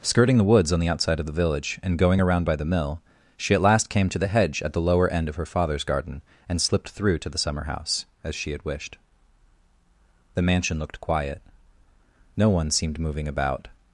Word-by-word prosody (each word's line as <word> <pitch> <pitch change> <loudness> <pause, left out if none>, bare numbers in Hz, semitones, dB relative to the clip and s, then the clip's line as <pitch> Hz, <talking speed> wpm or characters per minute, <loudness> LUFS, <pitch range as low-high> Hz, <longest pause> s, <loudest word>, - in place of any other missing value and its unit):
Skirting 120 +2 +5
the 110 - +6
woods 100 -5 +5
on 90 - +2
the 85 0 0
outside 80 0 0
of 80 - -5
the - - -6
village, 75 -3 -2
and 90 -3 -1
going 95 +1 +4
around 90 -2 +2
by 80 -2 +1
the 75 - -6
mill, 80 -2 -2 0.3
she 100 - +1
at 95 - +3
last 110 +3 +5
came 100 -4 +2
to - - -3
the 100 - 0
hedge 100 -9 +1
at - - -4
the 85 - -2
lower 90 +1 +3
end 85 -3 -2
of 75 - -7
her 80 -3 -5
father's 80 -3 -2
garden, - - -4 0.3
and 85 -2 -1
slipped - - +1
through - - 0
to - - -9
the - - -12
summer 75 0 -1
house, 75 - -3 0.2
as - - -6
she 75 - -5
had 75 - -9
wished. - - -8 1.4
The 90 - +1
mansion 90 -2 +1
looked 75 -1 -9
quiet. 75 -3 -3 0.9
No 105 +2 +4
one 85 -7 +2
seemed 80 -1 +1
moving 75 -2 -5
about. 70 -2 -3
85 Hz, 215 wpm, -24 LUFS, 75-90 Hz, 1.4 s, the